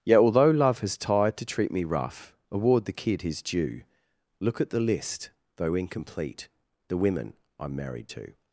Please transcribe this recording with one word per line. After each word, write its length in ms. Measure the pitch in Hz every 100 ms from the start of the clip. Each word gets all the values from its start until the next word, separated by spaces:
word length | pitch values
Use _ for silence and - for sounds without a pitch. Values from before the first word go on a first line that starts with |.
Yet 160 | - 110
although 300 | 113 117 151
Love 300 | 156 135 113
has 180 | 101 -
tired 400 | - 101 104 -
to 80 |
treat 260 | 117 - 104
Me 120 | 92
rough, 520 | 82 78 64 - - _ _
award 340 | 101 117 123
the 80 | 101
kid 280 | - - 92
his 200 | 85 76
due. 420 | - 90 71 58 - _ _ _ _ _
Look 200 | 104 -
at 120 | 160
the 80 | 113
list, 500 | 113 95 - - - _ _ _
though 180 | 82
incomplete: 760 | 90 90 85 73 - 76 - - _ _ _ _
The 100 | 90
women 360 | 98 87 55 - _ -
I'm 160 | 71
married 340 | 69 67 60 55
to. 240 | - 50 _ _